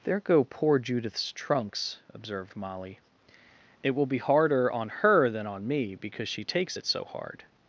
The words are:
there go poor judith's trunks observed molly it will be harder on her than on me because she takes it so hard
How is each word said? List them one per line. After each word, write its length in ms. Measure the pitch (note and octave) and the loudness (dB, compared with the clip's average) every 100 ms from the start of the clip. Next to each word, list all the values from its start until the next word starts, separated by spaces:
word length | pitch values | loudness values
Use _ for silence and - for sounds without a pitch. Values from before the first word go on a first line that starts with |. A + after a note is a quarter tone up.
there 160 | - G3 | -2 -2
go 240 | - E3 | 4 4
poor 360 | B2 - D#3 C#3 | 4 0 2 2
judith's 520 | A#2 B2 A2+ - - | 2 -4 -2 -6 -8
trunks 680 | - - C#3+ G#2 - - - - | -10 -2 -2 -2 -8 -10 -12 -18
observed 400 | - G#2+ G2 F#2+ | -16 -8 -8 -8
molly 460 | G#2+ F#2+ F#2+ F#2+ F#2+ _ _ _ - - _ _ _ | -10 -10 -10 -12 -14 _ _ _ -20 -20 _ _ _
it 80 | C#3 | -2
will 160 | C3 C3+ | 0 0
be 120 | C3 | 0
harder 520 | - D3 D#3+ C3+ B2 | 4 4 6 4 2
on 180 | A#2 A2 | 0 -6
her 400 | - G#3 G3 B2+ | 2 6 6 4
than 180 | A2 G#2+ | 0 -6
on 200 | G2 G#2+ | -6 -4
me 280 | D3 A2 | -2 -2
because 340 | F#2+ G#2 - A2 | -6 -10 -8 -8
she 160 | - | -6
takes 320 | G#2 F3+ F#3 | -4 -4 -4
it 100 | - | -6
so 200 | - - | -4 -6
hard 400 | - - G1+ G1+ - _ | -6 -10 -10 -14 -20 _